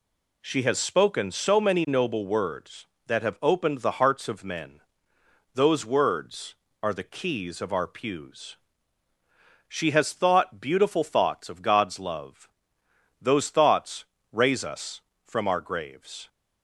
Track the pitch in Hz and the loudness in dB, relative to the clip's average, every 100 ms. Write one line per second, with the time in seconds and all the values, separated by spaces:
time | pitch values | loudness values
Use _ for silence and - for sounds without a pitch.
0 | _ _ _ _ - 139 120 107 - 180 | _ _ _ _ -6 0 0 0 0 2
1 | 202 127 98 - - 208 208 180 156 131 | 2 2 -4 -4 2 2 2 0 0 0
2 | 120 113 95 107 90 65 - - _ _ | 0 -2 -2 -2 -2 -6 -16 -20 _ _
3 | - 113 110 - 147 180 160 139 110 - | -4 -2 -2 0 0 2 0 -2 -4 2
4 | 131 131 - 107 98 85 71 73 _ _ | 2 2 -8 -10 -8 -10 -10 -18 _ _
5 | _ _ _ _ _ 127 147 156 113 135 | _ _ _ _ _ 0 2 2 0 0
6 | 135 82 64 - - _ _ _ 107 95 | 2 -2 -8 -16 -18 _ _ _ -4 -4
7 | - - 185 123 90 85 95 95 85 - | -10 -10 -6 -6 -8 -8 -4 -4 -4 -8
8 | 113 85 67 - - - _ _ _ _ | -10 -10 -14 -20 -20 -20 _ _ _ _
9 | _ _ _ _ _ _ _ - 160 151 | _ _ _ _ _ _ _ -4 2 2
10 | 143 - 180 180 - 101 127 185 202 175 | 2 0 4 4 2 -8 -4 0 2 0
11 | 151 120 87 76 - 87 101 104 101 90 | 0 2 0 -2 -14 -6 2 4 2 -4
12 | 92 80 69 _ - _ _ _ _ _ | -8 -8 -10 _ -20 _ _ _ _ _
13 | _ _ 120 143 - - 147 95 - - | _ _ 2 2 2 4 6 4 0 -18
14 | - _ _ 107 127 123 82 65 - - | -18 _ _ 0 2 2 -6 -10 -12 -16
15 | _ _ _ 117 101 90 82 87 76 67 | _ _ _ -4 0 -2 -2 -8 -8 -16
16 | - - - _ _ _ | -18 -18 -20 _ _ _